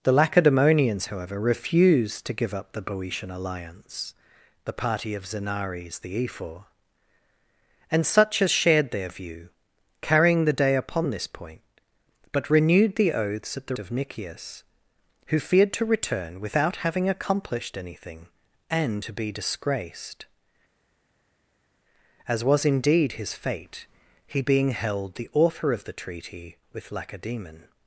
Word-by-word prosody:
The 130 - +4
Lacedaemonians, 145 - +5
however, 100 0 -7
refused 120 - +3
to - - -4
give 115 -5 -3
up 95 -1 -9
the 110 - -6
Boeotian 95 -2 -6
alliance, 90 -2 -9 0.5
the - - -5
party 110 - -3
of 100 -2 -8
Xenares 100 -4 -6
the 105 +7 -4
ephor, 90 -5 -11 1.3
and 160 +1 +3
such 215 +3 +4
as 195 - +4
shared 155 -6 +5
their 95 -5 -5
view, 85 -2 -13 0.5
carrying 165 +1 +5
the 150 - +4
day 135 -1 +3
upon 155 +3 -1
this 100 -7 -5
point, 80 -2 -16 0.7
but - - -2
renewed 170 +7 +5
the 195 -7 +3
oaths 105 +2 -4
at 135 - -10
the 130 - -3
of - - -11
Nicias, 115 -9 -8 0.6
who 155 -1 +1
feared 195 +5 +4
to 230 - 0
return 95 - -2
without 150 - 0
having 185 +3 -1
accomplished 195 - -3
anything 85 -2 -13 0.4
and 150 -11 -1
to 110 - -9
be 105 0 -5
disgraced; 120 -2 -5 2.0
as 115 -1 -2
was 145 +3 +4
indeed 145 +2 +3
his 110 -4 -6
fate, - - -7 0.4
he 140 -1 -2
being 135 0 +2
held 100 -4 -4
the 120 - -9
author 160 -2 +2
of 105 -4 -4
the - - -11
treaty 85 0 -12 0.2
with - - -12
Lacedaemon. 95 -9 -9
120 Hz, 135 wpm, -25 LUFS, 95-155 Hz, 2.0 s, Lacedaemonians